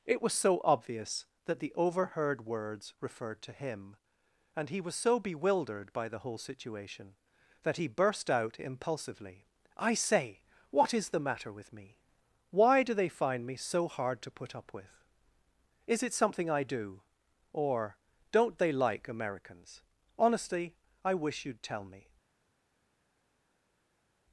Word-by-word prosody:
It 465 +1 +2
was 230 - +2
so 195 -6 +5
obvious 115 -5 +1 0.2
that 170 -1 -2
the 150 - -6
overheard 170 -7 +1
words 110 -2 -6
referred 120 -5 -8
to - - -11
him, 105 -7 -9 0.6
and 155 -2 -4
he 195 +1 -3
was 175 -3 -6
so 240 +1 +4
bewildered 160 - -1
by 115 -2 -3
the 115 0 -8
whole 120 -4 -8
situation 105 -7 -11 0.5
that - - 0
he 170 -1 -1
burst 190 - +2
out 115 -1 +1
impulsively, 125 - -7 0.3
"I 225 +1 +3
say, 140 - +2 0.3
what 285 -3 +5
is 220 -6 +1
the - - 0
matter 135 -6 -3
with 105 -1 -17
me? 105 -2 -20 0.5
Why 245 +8 +8
do 245 -2 -1
they 200 -5 +2
find 130 -4 -1
me 130 +1 -6
so 170 +7 0
hard 130 -6 -3
to - - -10
put - - -12
up - - -14
with? - - -16 0.8
Is 230 +1 +2
it 245 - -1
something 190 -6 +2
I 145 -2 +2
do 105 -9 -6 0.5
or 120 -9 -1 0.3
don't 230 +2 +5
they 175 -3 +4
like 125 -7 +1
Americans? 100 -7 -9 0.4
Honestly, 180 -7 +2 0.3
I 190 - +4
wish 150 -6 -2
you'd 130 -6 -10
tell 110 -2 -6
me." 95 +1 -20
135 Hz, 150 wpm, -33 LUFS, 110-185 Hz, 0.8 s, Why